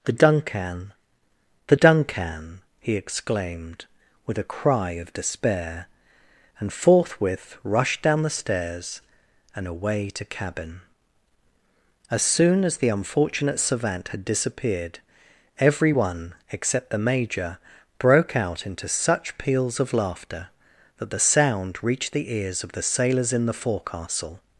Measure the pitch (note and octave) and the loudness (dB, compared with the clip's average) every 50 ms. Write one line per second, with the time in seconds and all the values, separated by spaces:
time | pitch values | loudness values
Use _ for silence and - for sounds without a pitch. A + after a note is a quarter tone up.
0 | _ - A#2 - D#3+ D3+ D#3 D3+ D3+ - - G#2 F#2 F2+ F2 F2+ F#2+ G2 - _ | _ -2 4 6 6 6 6 4 0 -2 -4 -4 -4 -4 -6 -8 -10 -14 -18 _
1 | _ _ _ _ _ _ _ _ _ _ _ _ _ - D3 C3+ - E3 D#3+ D#3 | _ _ _ _ _ _ _ _ _ _ _ _ _ 2 4 8 8 8 8 6
2 | C#3+ - - G#2+ F2+ E2 D#2+ D#2 D#2 E2 E2+ F#2+ _ _ _ _ _ - A2 G2 | 2 0 -4 -6 -6 -6 -8 -10 -14 -16 -18 -18 _ _ _ _ _ -4 -4 -4
3 | - - - - - - A#2 G#2 F#2 F2 E2+ E2 E2 E2 E2 - - _ _ _ | -4 -8 -10 -10 -4 -2 -2 -2 -2 -4 -6 -8 -10 -12 -14 -16 -20 _ _ _
4 | _ _ _ _ _ - G#2+ G#2 G2+ - - - - D3 C3+ A2+ F#2+ F2 E2+ E2+ | _ _ _ _ _ -4 -4 -4 -4 -6 -10 0 2 2 2 2 0 -4 -6 -8
5 | E2 - _ - - - - - - A#2+ G2+ F2+ E2+ E2 E2 F2 - _ _ _ | -10 -10 _ -8 -6 -6 -6 0 0 0 0 0 -4 -6 -10 -10 -14 _ _ _
6 | _ _ _ _ _ _ _ _ _ _ _ - G#2+ G2+ - - - F3 F3+ F3+ | _ _ _ _ _ _ _ _ _ _ _ -8 -6 -6 -6 4 6 8 8 8
7 | E3+ - - - G#2 F#2 F#2 - - - - - - G2+ G2+ A#2 B2+ - - - | 6 2 -4 -2 -2 -2 -2 -4 -8 -20 -20 -12 -4 0 2 2 2 2 -4 0
8 | - D#3 D3+ D#3 D#3 D#3 - - - - G2+ F2+ F2 E2+ F2 F2 F2+ - - - | 2 2 2 4 0 -2 -4 -4 -4 -2 -2 -2 -2 -4 -8 -8 -10 -12 -14 -14
9 | _ _ _ _ _ _ _ _ _ _ - G#2 F#2+ F2+ E2+ F2 G2 G#2 G#2+ G#2 | _ _ _ _ _ _ _ _ _ _ -10 -8 -8 -8 -8 -4 -4 -2 -2 -2
10 | G2+ G2 - - G2+ _ - - G#2 F2+ E2 - D#2+ D#2+ E2+ F#2 - _ _ _ | -4 -6 -8 -10 -12 _ -8 -8 -8 -6 -6 -8 -10 -10 -14 -16 -18 _ _ _
11 | _ _ _ _ _ _ _ _ _ _ _ _ _ _ _ _ _ _ _ _ | _ _ _ _ _ _ _ _ _ _ _ _ _ _ _ _ _ _ _ _
12 | _ _ A#2 A2 - - - - E3+ F3 F3+ G3 F#3+ F3 - - - A#2+ G#2 G2+ | _ _ -2 0 0 0 4 4 4 4 6 4 2 0 0 0 0 0 0 0
13 | F#2+ - - D3 D3+ - - - C#3+ C#3+ C#3 - - - C3+ A#2 A#2 G#2+ F#2 F2+ | -4 -2 2 2 2 2 0 -2 -2 -2 -2 -2 -2 -2 -2 -2 -2 -4 -4 -4
14 | - - - G2+ F#2+ - A2 - - C3 - - - A#2 G2 F2 E2+ E2+ - - | -6 -8 -10 -8 -4 -4 -2 -2 -2 -4 -6 -4 -2 -2 -2 -2 -4 -8 -12 -16
15 | _ _ _ _ _ _ _ _ _ _ _ - C3 D3 D3 - D#3 D#3 D3 C3 | _ _ _ _ _ _ _ _ _ _ _ 4 4 4 6 6 2 4 4 4
16 | G#2 F2+ F2 E2+ E2 E2+ - _ _ _ - G2+ - - - B2 - _ - G#2+ | 2 0 -2 -6 -10 -12 -14 _ _ _ -12 -6 -4 -2 -2 -2 -2 _ -4 -2
17 | G#2+ A#2+ C3 C3 A#2+ G#2+ - - F2+ E2+ F2+ - _ - - - _ _ _ _ | 0 0 0 0 -2 -2 -4 -6 -6 -6 -8 -12 _ -20 -20 -20 _ _ _ _
18 | - B2 C3 D#3 E3+ - - C3 G2+ F2 F2 - - G2+ F2+ - - G2+ - - | 6 6 8 6 6 4 0 0 0 0 -4 -6 -8 -10 -10 -8 -6 -6 -4 -2
19 | - - E3+ - - - - - - C#3+ C3 C3 C3 B2 A#2 - C3+ - - A2+ | 2 2 2 2 0 -12 -12 -6 -2 0 2 2 0 0 0 -2 -2 0 2 0
20 | G#2 F#2 F2+ - - _ - E2+ F2 - _ _ _ _ _ _ _ _ _ _ | 0 0 -4 -8 -12 _ -12 -12 -12 -14 _ _ _ _ _ _ _ _ _ _
21 | - G#2+ - F#2 - - - D3+ D3 C#3 A2+ G2 F#2 F#2 F2+ - - A#2 B2+ C3 | -8 -6 -2 0 2 4 4 4 4 4 2 -2 -4 -6 -8 -2 -2 -2 -2 -2
22 | - - - D3 C#3+ - A#2 G#2+ G2 F#2+ F2+ - - - - F#2+ - - - - | -4 -4 -4 -6 -4 -2 -4 -4 -4 -4 -4 -6 -8 -8 -8 -6 -4 -4 0 0
23 | B2 B2+ B2+ B2+ B2 A#2 B2+ A#2+ A#2+ A#2 A2+ - - A#2+ G#2+ F#2+ - - - E2+ | 2 2 2 2 0 0 0 0 0 0 -2 -2 -2 -2 -2 -2 -4 -8 -8 -8
24 | E2+ - - - F2 D#2 E2 - _ _ _ | -8 -6 -6 -8 -8 -8 -12 -16 _ _ _